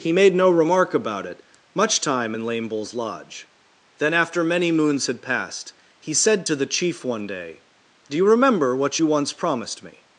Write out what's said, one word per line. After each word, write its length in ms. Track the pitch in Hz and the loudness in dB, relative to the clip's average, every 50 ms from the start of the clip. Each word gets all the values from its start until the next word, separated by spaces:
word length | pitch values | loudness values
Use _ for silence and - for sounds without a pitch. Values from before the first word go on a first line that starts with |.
He 120 | - 165 165 | 0 0 4
made 200 | 185 196 196 180 | 6 6 6 6
no 160 | 180 185 185 | 6 4 6
remark 460 | 175 165 156 156 180 185 180 175 - | 6 6 4 4 4 2 2 2 0
about 320 | 135 107 113 104 98 90 | -2 -2 -2 -6 -6 -8
it, 180 | 90 87 - _ _ - _ _ _ _ | -10 -12 -16 _ _ -20 _ _ _ _
much 260 | 175 208 220 - - | -2 0 0 0 -2
time 320 | - 156 135 123 117 110 | -2 -2 -2 -2 -2 -2
in 140 | 110 113 113 | -4 -4 -4
Lame 240 | 117 117 117 113 107 | -4 -4 -4 -4 -6
Bull's 240 | 110 107 107 95 113 | -6 -8 -8 -8 -8
lodge. 560 | 120 117 107 90 78 71 - - - - _ _ _ _ _ _ _ _ _ _ | -8 -6 -6 -8 -10 -14 -16 -18 -20 -20 _ _ _ _ _ _ _ _ _ _
Then, 160 | _ 147 151 165 | _ -2 0 2
after 320 | 170 165 165 - 175 165 | 0 0 0 0 -2 0
many 260 | 165 170 180 180 170 | 0 0 0 0 2
moons 360 | 165 160 151 151 143 135 - | 2 2 2 2 0 0 -2
had 140 | - 127 - | -4 -6 -8
passed, 520 | - 131 127 113 95 90 - - - - _ _ _ _ _ _ | -4 -4 -4 -4 -4 -6 -10 -14 -14 -16 _ _ _ _ _ _
he 140 | - 156 151 | -10 -4 -2
said 340 | - - 214 214 196 170 | 0 2 2 2 0 0
to 100 | - 156 | -4 -2
the 120 | 135 139 | -2 -2
chief 360 | 131 - - 180 175 151 - | -4 -2 -2 -2 -4 -4 -4
one 220 | - 127 120 110 104 | -6 -6 -6 -6 -6
day: 380 | 98 98 90 85 82 78 - _ _ _ _ _ _ _ _ _ _ | -8 -10 -10 -12 -14 -16 -20 _ _ _ _ _ _ _ _ _ _
'Do 80 | 139 160 | -2 2
you 80 | 190 | 4
remember 500 | 208 226 233 269 269 233 180 143 123 123 | 4 6 6 4 4 4 2 2 0 0
what 240 | 135 139 143 - - | 0 -2 -2 0 0
you 80 | 165 | 0
once 240 | 151 151 147 143 - | 2 2 0 0 -4
promised 540 | - - - 170 143 120 101 - - - - | -6 -4 -2 -2 -2 -4 -6 -10 -12 -14 -16
me? 180 | 85 - _ _ _ _ | -20 -20 _ _ _ _